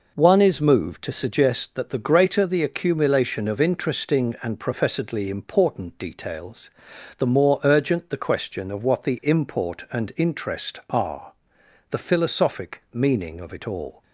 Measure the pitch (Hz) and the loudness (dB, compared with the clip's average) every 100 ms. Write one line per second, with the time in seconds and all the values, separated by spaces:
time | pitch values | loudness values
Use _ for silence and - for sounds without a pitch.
0 | _ - 160 196 196 175 147 127 82 - | _ 4 6 8 6 4 4 4 2 -6
1 | - - 127 - 135 117 - 127 123 127 | -10 -6 -4 2 2 2 -8 -8 -6 -6
2 | 107 160 185 - 185 180 147 - 175 160 | 2 4 4 2 0 0 -2 -2 -2 2
3 | 147 139 123 - 107 107 165 175 - - | 2 2 0 -2 -4 0 0 0 -4 -4
4 | - 139 120 117 120 107 - - 139 - | 0 0 0 -4 -6 -4 -6 -2 -2 -2
5 | 113 110 98 98 - - 180 - 90 _ | -6 -4 -4 -6 -2 2 2 0 -12 _
6 | 85 - 98 80 87 117 - _ - - | -12 -8 -10 -10 -12 -18 -20 _ -20 -20
7 | - - 127 131 143 139 139 147 131 170 | -20 -4 2 4 4 4 4 4 2 -4
8 | _ 135 - 107 - - 95 101 120 123 | _ -8 -2 -2 -2 -8 -8 -4 0 0
9 | - 127 147 160 139 - 87 85 - 120 | -2 -2 0 0 0 -4 -4 -6 -8 -6
10 | 107 - 165 - - 82 - - - 123 | -4 -2 -2 -2 -8 -8 -10 -14 -4 -2
11 | 90 71 - _ _ _ _ _ _ 127 | -2 -6 -14 _ _ _ _ _ _ -8
12 | - 175 165 - 156 - 87 - _ 117 | -2 0 0 0 0 -2 -14 -16 _ 0
13 | 139 120 82 85 85 90 - 92 69 - | 2 0 -2 -10 -12 -10 -8 -8 -8 -12
14 | _ | _